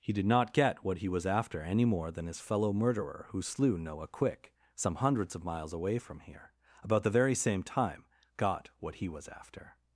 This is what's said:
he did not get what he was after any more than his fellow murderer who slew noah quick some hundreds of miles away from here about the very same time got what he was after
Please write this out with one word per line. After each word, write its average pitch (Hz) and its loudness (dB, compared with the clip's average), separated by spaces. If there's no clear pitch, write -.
he 110 -2
did 98 0
not 117 4
get 139 2
what 92 0
he 98 -4
was 90 0
after 98 -2
any 95 2
more 87 0
than 82 -8
his 85 -8
fellow 104 0
murderer 101 -2
who 95 -4
slew 131 2
noah 80 -8
quick - -2
some - 0
hundreds 123 0
of 85 -8
miles 80 -6
away 95 -2
from 82 -12
here - -20
about 107 2
the 104 2
very 127 6
same 101 2
time 120 -2
got 95 -2
what 80 -8
he 95 -4
was 76 -8
after - -18